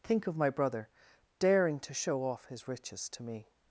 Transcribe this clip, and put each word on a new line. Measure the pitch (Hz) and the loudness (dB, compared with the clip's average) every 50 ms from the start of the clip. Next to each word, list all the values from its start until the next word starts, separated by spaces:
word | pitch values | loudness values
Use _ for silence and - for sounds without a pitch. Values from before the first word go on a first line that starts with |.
| - | 0
Think | - 226 220 - | 2 0 0 2
of | 190 160 | -2 0
my | 156 151 139 | 2 2 2
brother | 135 - 139 131 120 110 107 _ _ _ - - _ _ _ _ _ _ | 2 2 0 0 0 -4 -8 _ _ _ -20 -20 _ _ _ _ _ _
daring | 185 185 196 196 185 165 151 135 | 4 6 6 6 6 4 0 -2
to | - - 135 | -6 -8 -8
show | - - 175 147 131 131 | -4 -2 0 0 0 0
off | 131 123 - - | -2 -4 -6 -10
his | - 127 113 - | -14 -14 -12 -8
riches | - 127 117 _ - 101 95 - - | -8 -10 -8 _ -14 -12 -12 -12 -12
to | - - 120 | -12 -12 -10
me!" | 117 113 107 107 _ _ _ _ _ | -10 -10 -10 -12 _ _ _ _ _